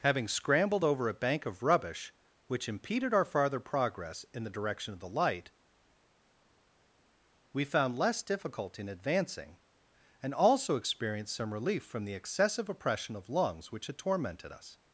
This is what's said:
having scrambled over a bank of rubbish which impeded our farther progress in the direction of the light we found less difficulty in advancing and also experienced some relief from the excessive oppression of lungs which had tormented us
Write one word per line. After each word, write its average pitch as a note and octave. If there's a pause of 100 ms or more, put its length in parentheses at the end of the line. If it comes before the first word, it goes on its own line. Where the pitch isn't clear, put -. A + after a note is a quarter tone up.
having C3+
scrambled F#3
over C3+
a A2
bank D3
of G2+
rubbish B2+ (360)
which B2
impeded A3+
our G3
farther C#3+
progress G#2+
in A#2
the A2
direction G#2
of F2
the F2+
light A2+ (2000)
we C#3
found C3+
less G#3
difficulty A#2+
in G2+
advancing G2 (640)
and C3+
also F#3
experienced G#2+
some A2
relief B2
from A2
the G2+
excessive G3+
oppression A#2
of G2
lungs A#2
which -
had D3
tormented B2
us - (160)